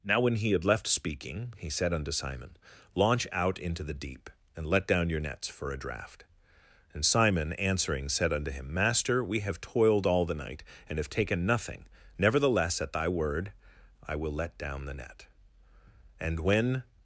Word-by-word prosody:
Now 105 +3 +4
when 120 -1 +3
he 110 0 0
had 90 -2 +2
left 105 +2 +3
speaking, 105 +8 -2
he 85 - -10
said 85 +4 0
unto 75 -4 -3
Simon, 65 -3 -5 0.4
Launch 110 +6 +4
out 90 0 0
into 85 0 -5
the 75 +1 -6
deep, 70 -2 -12 0.2
and 80 - -8
let 95 +4 +2
down 85 -2 +3
your 80 - -1
nets 75 -2 -6
for - - -8
a 70 - -6
draught. 65 - -11 0.7
And 75 - -1
Simon 90 -6 +5
answering 80 -8 0
said 70 - +2
unto 75 -1 -3
him, 70 +1 -10
Master, 115 +6 +3
we 110 -1 -2
have 100 -1 -5
toiled 110 -4 +3
all 90 0 +3
the 85 0 -3
night, 70 -2 -10 0.3
and 75 - -5
have 75 -2 -3
taken 100 -1 0
nothing: 120 +2 -1 0.3
nevertheless 105 - +3
at - - -5
thy 80 - -1
word 85 +2 -2 0.5
I 75 - -5
will 75 0 -4
let 80 +3 -5
down 70 -1 -7
the 70 - -8
net. 65 -2 -15 0.9
And 80 0 -3
when 110 +9 +2
85 Hz, 185 wpm, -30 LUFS, 75-105 Hz, 0.9 s, Simon